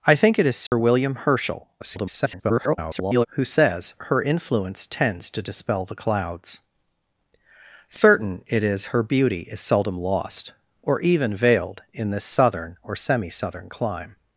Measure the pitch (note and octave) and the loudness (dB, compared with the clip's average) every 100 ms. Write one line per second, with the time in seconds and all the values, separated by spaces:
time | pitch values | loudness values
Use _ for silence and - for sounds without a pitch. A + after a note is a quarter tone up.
0 | - D3+ A3 A3 D3+ - - A#2+ A#2 B2+ | 4 6 6 4 2 0 0 2 4 4
1 | C3+ B2+ - C3 - E2+ - _ - G#2 | 2 -2 0 0 0 -6 -12 _ -8 -4
2 | G2 - - F2+ G#2 A#2 - D#2+ D#2+ - | -4 -2 -2 -2 -2 0 0 -2 -4 -4
3 | F#2 B2 A#2+ - B2+ - C#3+ F2+ - - | 0 2 0 -2 0 2 2 2 -8 -12
4 | - C3 A2+ E3 - A#2 F#2 G#2 - - | -2 0 0 -4 0 -2 -2 -8 -10 -2
5 | C3 F2 - - G2 - - G2+ F#2 G#2+ | -2 -2 -8 -8 -6 -6 -2 -4 -4 -6
6 | - G#2 F2 F2 - - _ _ _ _ | -2 -2 -4 -8 -10 -12 _ _ _ _
7 | _ _ _ _ _ - - - _ - | _ _ _ _ _ -20 -20 -20 _ 4
8 | G#3+ G#3 G#2 F2 - A#2 G#2 G2 - A#2+ | 6 4 0 -8 -2 0 2 0 -2 -2
9 | A2+ C3+ C3 F2+ - G#2 - G#2+ G#2 F2+ | 0 2 2 -2 -6 -4 2 2 2 -4
10 | F2+ F#2+ - - - _ _ _ - C#3 | -2 -2 -2 -8 -8 _ _ _ -4 0
11 | F3 E3+ B2 G2+ A#2+ A2 F2+ F#2 _ - | 2 2 0 2 4 4 2 -10 _ -6
12 | G#2 G2+ - - B2+ F#2 E2 F2+ - G#2 | -4 -2 0 4 4 2 -10 -14 -10 -6
13 | - B2+ F2 - F#2+ F2 F#2+ - A2+ F2 | -2 -2 0 -4 -4 -8 -16 -6 -4 -4
14 | E2+ - _ | -12 -18 _